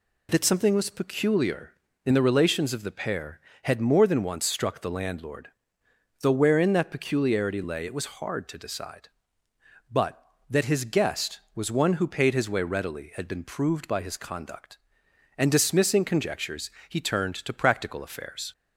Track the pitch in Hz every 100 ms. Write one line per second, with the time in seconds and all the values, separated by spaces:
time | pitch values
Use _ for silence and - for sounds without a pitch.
0 | _ _ - 165 - 185 214 202 196 -
1 | 190 - 208 208 110 71 - _ _ _
2 | 131 135 127 131 170 - 139 120 101 -
3 | 110 95 76 80 _ - - 120 117 156
4 | 214 143 90 85 - - 104 - 90 90
5 | 95 87 78 71 - _ _ _ _ _
6 | _ _ 139 131 147 156 185 190 156 -
7 | - 143 135 107 101 101 85 82 85 139
8 | - - - 131 - - - - - -
9 | - _ _ _ _ _ _ - _ 127
10 | 87 - _ _ _ 135 123 143 120 -
11 | 180 73 - - _ - 107 120 160 170
12 | 180 - 131 127 107 101 87 95 92 73
13 | 71 - 90 90 85 - 143 160 - 101
14 | 90 - - 87 76 - - - _ _
15 | _ _ _ - 139 147 - 170 190 202
16 | 185 165 82 - - 76 - - - 165
17 | - 104 95 90 - - 131 117 - 73
18 | - - - - - _ _